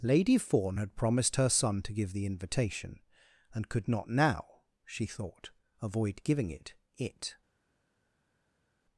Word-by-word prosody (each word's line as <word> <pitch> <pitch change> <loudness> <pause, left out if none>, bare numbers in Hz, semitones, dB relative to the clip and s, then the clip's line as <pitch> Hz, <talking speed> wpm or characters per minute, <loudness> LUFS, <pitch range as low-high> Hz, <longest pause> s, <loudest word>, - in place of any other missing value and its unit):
Lady 175 - +6
Fawn 95 - +1
had 105 0 -5
promised 120 0 +3
her 130 -1 +4
son 100 -3 +4
to 95 - -9
give 105 -3 -3
the 100 0 -3
invitation, 95 +3 -3 0.5
and 110 -2 -5
could 120 -6 -3
not 115 -5 -1
now, 145 +6 +2 0.2
she - - -5
thought, - - -10 0.3
avoid 110 -2 -3
giving 145 - +1
it - - -13 0.2
it. - - -7
110 Hz, 135 wpm, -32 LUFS, 100-130 Hz, 0.5 s, Lady